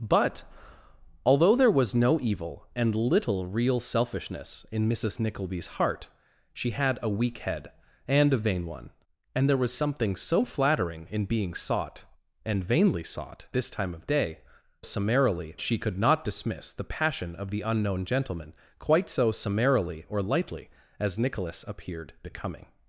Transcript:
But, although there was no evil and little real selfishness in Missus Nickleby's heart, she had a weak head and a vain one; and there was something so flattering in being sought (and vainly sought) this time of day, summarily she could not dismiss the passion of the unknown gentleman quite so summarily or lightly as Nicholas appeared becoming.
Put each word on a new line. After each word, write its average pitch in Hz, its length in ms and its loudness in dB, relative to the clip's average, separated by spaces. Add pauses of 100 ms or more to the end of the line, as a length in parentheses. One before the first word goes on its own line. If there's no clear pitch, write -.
But, 165 440 0 (800)
although 151 280 6
there 247 160 6
was 135 220 4
no 120 260 4
evil 85 560 -4
and 117 200 2
little 110 500 2
real 120 340 0
selfishness - 920 -4
in 110 160 2
Missus 113 320 0
Nickleby's 95 580 -4
heart, 131 320 -2 (440)
she - 180 -4
had 131 300 -2
a 117 80 -2
weak 117 300 0
head 78 320 -6 (360)
and 143 260 4
a 117 100 0
vain 90 220 0
one; 71 240 -10 (460)
and 135 120 4
there 135 140 4
was 123 100 2
something 123 440 0
so - 280 0
flattering 104 680 0
in 104 160 0
being 101 260 0
sought - 520 -4 (380)
(and 101 200 0
vainly 113 400 2
sought) - 480 -8
this 127 180 0
time 92 240 -4
of 80 120 -12
day, 113 340 0 (420)
summarily 98 800 0
she 117 160 0
could 92 220 -2
not 135 260 2
dismiss - 480 -4
the - 160 -8
passion 92 460 -4
of 98 160 -8
the 104 100 -4
unknown 101 460 0
gentleman 87 480 -4 (240)
quite 175 320 2
so 117 200 2
summarily 101 760 0
or 104 140 -2
lightly 98 480 -4 (280)
as 104 200 -2
Nicholas 104 480 -2
appeared 85 540 -10
becoming. - 440 -8 (240)